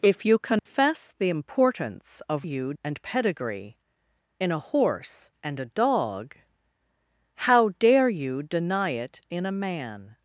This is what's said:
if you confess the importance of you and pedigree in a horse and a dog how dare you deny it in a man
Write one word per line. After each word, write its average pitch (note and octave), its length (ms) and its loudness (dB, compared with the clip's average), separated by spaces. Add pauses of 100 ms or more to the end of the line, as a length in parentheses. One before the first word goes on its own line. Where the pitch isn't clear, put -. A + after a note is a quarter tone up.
if G3 240 2
you A3 140 6
confess - 760 -2
the F#3+ 120 0
importance D#3+ 960 -2
of D3+ 200 -4
you C#3 320 -6 (120)
and D3 180 -6
pedigree A#2+ 720 -4 (600)
in F3+ 140 0
a D#3 80 -2
horse - 720 -2 (100)
and C#3+ 180 -6
a C3 60 -6
dog C3+ 720 0 (1000)
how A#3+ 340 4 (100)
dare B3+ 300 6
you C#3 320 -4
deny F3 500 -2
it A#2+ 380 -8
in F3 160 -4
a G3 60 -4
man B2+ 600 -8 (100)